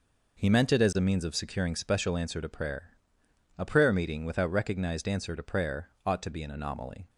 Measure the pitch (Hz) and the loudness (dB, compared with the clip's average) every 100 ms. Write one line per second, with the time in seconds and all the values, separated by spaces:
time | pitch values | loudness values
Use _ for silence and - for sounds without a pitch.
0 | _ _ _ _ 98 110 131 131 110 92 | _ _ _ _ 4 4 6 4 4 4
1 | 92 95 82 - - - 90 85 - 101 | 2 2 0 -6 -6 -2 -2 -4 -2 0
2 | - 87 82 85 78 - 78 67 - _ | 0 -2 -2 -4 -8 -6 -6 -6 -12 _
3 | _ _ _ _ _ - 92 147 147 92 | _ _ _ _ _ -10 2 6 6 4
4 | 80 78 80 85 90 98 107 92 90 80 | 0 -4 -4 0 0 0 -2 -2 -2 -2
5 | - 98 - 80 - 98 80 69 - _ | -2 -4 -4 -8 -4 -2 0 -4 -10 _
6 | 98 90 - 80 76 71 73 69 64 - | -4 -2 -4 -8 -8 -6 -6 -6 -8 -12
7 | 87 | -16